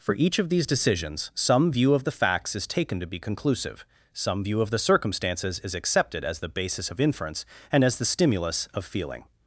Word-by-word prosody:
For -, -, 0 dB
each 175 Hz, +7 st, +2 dB
of 195 Hz, -6 st, +1 dB
these 175 Hz, -2 st, +2 dB
decisions 90 Hz, -, 0 dB
some 160 Hz, +7 st, +4 dB
view 135 Hz, 0 st, +4 dB
of 140 Hz, -2 st, +1 dB
the -, -, +1 dB
facts -, -, 0 dB
is -, -, -3 dB
taken 125 Hz, -, -3 dB
to -, -, -6 dB
be 90 Hz, +1 st, -9 dB
conclusive, 105 Hz, -, -3 dB, 0.3 s
some 100 Hz, 0 st, -3 dB
view 105 Hz, +2 st, -1 dB
of 110 Hz, -, -1 dB
the 115 Hz, -, 0 dB
circumstances 95 Hz, -, +1 dB
is 100 Hz, -3 st, -7 dB
accepted 90 Hz, -, +1 dB
as 80 Hz, -, -4 dB
the 90 Hz, -, -7 dB
basis 95 Hz, +2 st, -4 dB
of -, -, -12 dB
inference 135 Hz, -, -1 dB, 0.3 s
and 140 Hz, -3 st, +6 dB
as 125 Hz, -2 st, +3 dB
the 120 Hz, -, -2 dB
stimulus 105 Hz, -, +1 dB
of -, -, -5 dB
feeling. -, -, -7 dB
105 Hz, 210 wpm, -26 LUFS, 90-140 Hz, 0.3 s, and